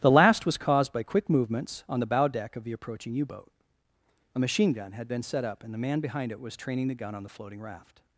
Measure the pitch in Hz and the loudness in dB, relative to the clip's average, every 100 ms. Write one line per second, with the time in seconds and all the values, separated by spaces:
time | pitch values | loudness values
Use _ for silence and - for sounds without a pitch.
0 | 139 139 196 220 170 - - 139 139 117 | 10 10 8 6 -2 -2 2 2 2 -4
1 | 113 202 - 151 113 113 - - - 127 | 0 -2 2 2 2 -2 -6 -12 -6 -4
2 | 113 123 143 123 104 123 113 113 - 110 | 0 2 2 0 -8 -10 -8 -10 -10 -10
3 | 117 120 143 98 - _ _ _ _ _ | -6 -4 -4 -8 -16 _ _ _ _ _
4 | _ _ _ 127 127 - 208 113 98 107 | _ _ _ -4 -2 2 2 2 -6 -12
5 | 117 120 120 143 117 101 113 110 131 147 | -6 -6 -4 -4 -4 -8 -10 -6 -4 -2
6 | 151 143 123 104 120 - - 127 131 123 | -4 -6 -6 -8 -12 -12 -6 -4 -4 -4
7 | 104 104 101 - 104 101 107 90 _ _ | -8 -10 -12 -14 -14 -12 -14 -16 _ _
8 | _ | _